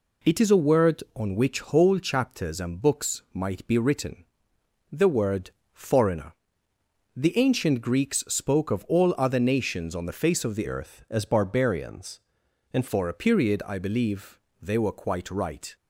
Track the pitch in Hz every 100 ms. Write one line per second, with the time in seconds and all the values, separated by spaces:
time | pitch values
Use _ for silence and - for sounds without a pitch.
0 | _ _ 165 165 214 196 143 160 165 160
1 | - - 107 95 131 - - 147 180 190
2 | - 135 117 - 87 82 87 85 143 143
3 | - - _ 90 95 92 - 117 120 147
4 | - - _ _ _ _ _ _ _ 147
5 | 196 127 101 98 92 _ _ _ - 135
6 | 104 85 73 _ _ _ _ _ _ _
7 | _ - 160 220 269 240 165 127 113 131
8 | 135 - - - - 147 - 104 - 170
9 | 180 156 131 127 123 135 - 90 82 85
10 | 87 - 160 175 123 104 73 65 - -
11 | - 110 - 110 98 127 127 85 60 52
12 | - - _ _ _ _ _ 135 - 101
13 | 87 - 226 226 113 104 - 98 95 113
14 | 117 98 - _ _ _ 85 113 104 -
15 | - 92 - 95 87 73 - -